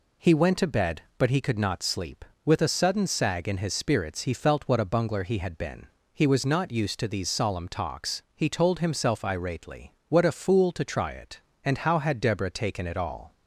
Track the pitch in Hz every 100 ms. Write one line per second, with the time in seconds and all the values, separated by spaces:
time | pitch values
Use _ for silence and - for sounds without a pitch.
0 | _ _ 185 156 175 185 175 117 87 82
1 | _ _ 123 135 - 104 101 87 - -
2 | 82 - - _ - 160 160 - 180 202
3 | 190 - 110 90 95 98 95 - - 135
4 | 78 - - 120 156 151 - 120 101 117
5 | 113 104 90 110 95 82 80 62 - _
6 | _ - 151 135 135 160 185 117 101 -
7 | 110 101 90 - 113 90 87 - 85 64
8 | - - _ _ 156 - 170 175 170 143
9 | 131 107 101 92 90 85 - 65 - _
10 | _ 160 170 - - 190 180 - 151 -
11 | 82 64 - - _ _ 139 131 160 170
12 | 151 127 120 101 95 - 104 - 90 87
13 | 85 58 - _